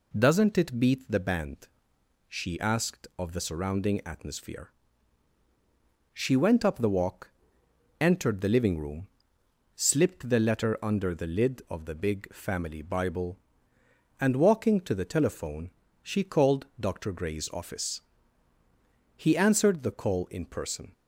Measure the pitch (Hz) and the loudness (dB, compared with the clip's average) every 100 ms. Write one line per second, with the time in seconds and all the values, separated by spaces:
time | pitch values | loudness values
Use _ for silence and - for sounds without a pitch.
0 | _ 107 123 175 214 190 165 120 127 131 | _ 4 4 6 4 2 0 2 2 2
1 | - 104 95 87 73 67 - _ _ _ | 0 -2 0 -2 -4 -10 -18 _ _ _
2 | _ _ _ - 95 85 107 113 - - | _ _ _ -8 -6 -4 -2 -2 -4 -10
3 | - - 87 87 - 82 95 98 101 101 | -18 -10 -6 -6 -6 -4 -2 -2 0 -2
4 | 85 80 - - - - - _ _ _ | -4 -10 -10 -12 -12 -14 -16 _ _ _
5 | _ _ _ _ _ _ _ _ _ _ | _ _ _ _ _ _ _ _ _ _
6 | _ - - 131 180 240 202 - 113 95 | _ -10 0 2 4 4 2 0 0 2
7 | 90 - - _ _ _ _ _ _ _ | 0 -4 -20 _ _ _ _ _ _ _
8 | 165 180 131 95 98 120 110 82 73 76 | 2 2 0 0 2 4 4 0 -4 -8
9 | 98 _ _ _ _ _ _ - - 135 | -14 _ _ _ _ _ _ -2 0 2
10 | 180 - 120 120 110 110 113 107 107 104 | 2 0 0 2 2 2 0 -2 -2 0
11 | 92 85 85 85 127 127 - 90 80 80 | -2 -4 -4 0 0 0 -10 -10 -8 -4
12 | 101 101 - - - 92 82 78 76 92 | -2 -2 -8 -10 -6 -4 -4 -8 -6 -2
13 | 92 87 90 92 _ _ _ _ _ _ | -2 -2 -6 -8 _ _ _ _ _ _
14 | _ _ 135 127 180 220 226 202 - 98 | _ _ 0 4 4 4 2 0 0 -4
15 | 90 160 127 - 78 76 87 _ _ _ | 0 0 0 -2 -8 -8 -10 _ _ _
16 | - 196 185 156 139 139 - - 101 90 | -4 -4 0 4 4 4 -4 -6 -4 -4
17 | 107 87 85 78 - 87 - - - - | -8 -6 -6 -6 -8 -8 -10 -8 -8 -8
18 | _ _ _ _ _ _ _ _ _ _ | _ _ _ _ _ _ _ _ _ _
19 | _ _ 156 156 202 208 208 170 120 - | _ _ 2 4 4 4 2 2 -4 -4
20 | 113 92 90 92 82 - 71 - - _ | -2 -2 -4 -8 -8 -8 -8 -8 -12 _